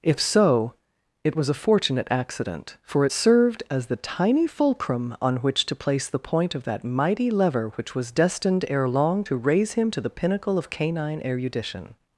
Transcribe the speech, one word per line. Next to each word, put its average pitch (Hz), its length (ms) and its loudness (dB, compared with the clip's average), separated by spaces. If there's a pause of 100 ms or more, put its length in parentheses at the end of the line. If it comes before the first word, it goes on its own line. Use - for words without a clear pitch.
If 156 160 2
so, 127 540 4 (500)
it 151 120 0
was 147 140 0
a 147 40 0
fortunate 139 560 2
accident, 113 720 -4
for 143 240 2
it 139 80 2
served 240 600 4
as 127 160 -2
the 123 100 -2
tiny 262 500 0
fulcrum 127 760 -2
on 127 160 2
which 135 300 0
to - 80 -4
place 139 320 -2
the 139 120 -4
point 170 360 -2
of 127 100 -8
that 107 200 -6
mighty 170 460 0
lever 156 380 0
which - 260 -10
was 120 160 -4
destined 180 580 2
ere 135 180 0
long 156 380 0
to 143 140 -2
raise 151 380 2
him 226 180 0
to - 80 -4
the 120 100 -4
pinnacle 190 480 -2
of - 120 -6
canine 151 540 -4
erudition. 123 680 -6 (240)